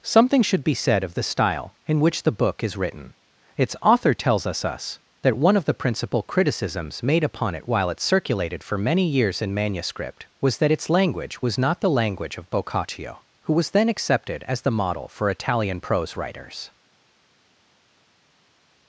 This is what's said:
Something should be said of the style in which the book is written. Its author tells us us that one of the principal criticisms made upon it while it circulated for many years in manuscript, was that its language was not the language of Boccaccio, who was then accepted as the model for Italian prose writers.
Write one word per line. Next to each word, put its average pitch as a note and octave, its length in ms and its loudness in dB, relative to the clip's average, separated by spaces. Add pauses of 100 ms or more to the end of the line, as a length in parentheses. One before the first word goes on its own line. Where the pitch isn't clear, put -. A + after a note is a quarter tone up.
Something B3+ 380 6
should F3 220 2
be D#3 100 2
said A2 300 2
of F2 100 -6
the A#2+ 80 -4
style F2+ 540 0 (100)
in D#3 140 2
which D#3+ 240 2
the D#3+ 80 2
book A2 320 0
is G2+ 140 -4
written. D2 360 -6 (420)
Its C3 280 0
author F#3 320 4
tells A2 320 0
us - 180 -4
us - 340 -6 (220)
that B2 160 2
one E3+ 180 4
of F#3+ 100 2
the - 100 2
principal A2+ 480 -2
criticisms F2+ 800 -2
made D#3 200 2
upon A#2 300 -2
it D#2 140 -8
while G2 240 2
it E2 80 -6
circulated F#2+ 640 0
for G#2 160 -2
many D#3 260 2
years B2 380 0
in G2 100 -2
manuscript, G2 720 -4 (160)
was C3+ 160 0
that D3+ 140 2
its - 180 0
language E3 540 0
was B2 180 -2
not C#3 220 0
the G3+ 80 0
language G#2+ 480 -2
of F2 120 -14
Boccaccio, - 760 -4 (180)
who D#3+ 100 0
was D#3+ 180 2
then A3 180 4
accepted A2+ 580 -2
as B2+ 140 -4
the C3+ 100 0
model F2+ 380 -2
for G#2 200 -2
Italian G2 520 -2
prose F2 340 -2
writers. - 560 -10 (2250)